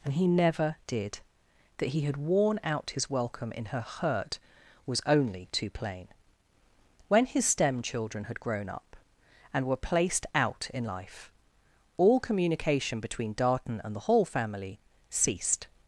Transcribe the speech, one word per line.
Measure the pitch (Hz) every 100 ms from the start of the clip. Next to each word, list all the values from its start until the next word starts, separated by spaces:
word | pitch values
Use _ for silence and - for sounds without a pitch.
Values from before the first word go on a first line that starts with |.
And | 143
he | 139 185
never | 175 170 160 156 156 -
did. | 117 101 - - _ _ _ _ -
That | -
he | 151
had | 147 143
worn | 151 190 214 214
out | - 151 -
his | - -
welcome | 135 120 - 113
in | -
her | 110 127
hurt | 110 - 165 110 - - _ - - -
was | - 120
only | - 151 127 92 95
too | - 107
plain. | - 110 92 90 - _ _ _ _ _ _ _ _ _
When | 208
his | 247 285
stem | - - 151 127
children | - 120 110 107
had | 101 113
grown | 120 104 98
up, | - _ - _ _ _ _ -
and | 139
were | 131
placed | 131 - 170 180 - -
out | 151 117 - -
in | 131
life, | 113 92 92 - - _ _ _ _ _ _ -
all | 185 254
communication | - 202 175 160 - 143 - 113
between | 110 - 110
Darton | 107 127 127 - 110
and | 110
the | 104
Hall | - 233
family | 180 135 113 101 98 101 _ _ _
ceased. | - - 90 - - - _